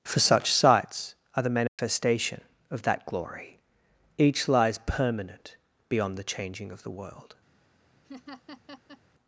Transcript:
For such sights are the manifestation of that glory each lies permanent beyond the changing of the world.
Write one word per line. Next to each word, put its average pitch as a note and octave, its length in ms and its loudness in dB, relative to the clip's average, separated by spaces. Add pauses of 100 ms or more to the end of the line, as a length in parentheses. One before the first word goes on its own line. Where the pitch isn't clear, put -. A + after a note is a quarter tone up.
For - 160 -2
such - 320 4
sights - 600 4 (220)
are C3 80 0
the B2 60 0
manifestation A#2 920 0 (300)
of A2+ 120 -8
that - 220 0
glory - 540 -8 (580)
each D3 300 4
lies A2+ 380 4
permanent G#2+ 720 -4 (320)
beyond G2+ 280 0
the G2 60 -8
changing G2 480 -8
of F#2 120 -16
the A2+ 80 -10
world. - 440 -14 (1900)